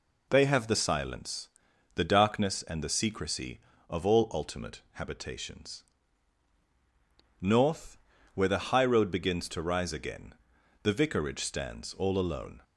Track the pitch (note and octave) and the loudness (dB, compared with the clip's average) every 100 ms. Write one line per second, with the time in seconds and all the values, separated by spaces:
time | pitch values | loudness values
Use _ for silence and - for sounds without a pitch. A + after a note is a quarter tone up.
0 | _ _ _ C3+ C#3 C#3 A2 G#2 - D2+ | _ _ _ 4 6 2 2 0 2 0
1 | C2 A#1+ - - - _ _ _ _ - | -2 -8 -10 -10 -12 _ _ _ _ -4
2 | E2 G2+ G#2+ - G2 - - D#2+ D2 - | 4 6 6 4 -2 -2 -6 -6 -2 0
3 | A2 G#2+ D#2 - B1+ A#1 _ _ _ E2+ | -2 -4 -6 -6 -8 -12 _ _ _ -2
4 | F#2 A2+ A2 D#2+ D2 - A1 - _ - | 4 4 4 -2 -6 -8 -10 -14 _ -10
5 | D2+ D2 - B1+ - - D2+ - _ _ | -8 -8 -8 -10 -10 -12 -16 -16 _ _
6 | _ _ _ _ _ _ _ _ _ _ | _ _ _ _ _ _ _ _ _ _
7 | _ _ _ _ F#2 A#2 C#3+ D#3+ - - | _ _ _ _ 2 4 4 0 -12 -20
8 | _ _ _ - F#2+ F#2+ - B2+ B2+ A#2 | _ _ _ 0 2 2 2 2 4 4
9 | G2 F2+ F#2 F2 - - D#2+ F2+ F2+ D2+ | 4 0 0 -2 -4 -6 -2 -2 -2 -4
10 | B1 - - - _ _ _ _ G#2 G#2 | -8 -10 -16 -20 _ _ _ _ -2 2
11 | D3+ F#2 C#2+ B1+ - E2 C2 A1+ - - | 0 0 -2 -4 -6 -6 -6 -8 -12 -4
12 | F#2+ F#2+ F2+ C#2 G1+ - _ | 0 0 0 -4 -8 -16 _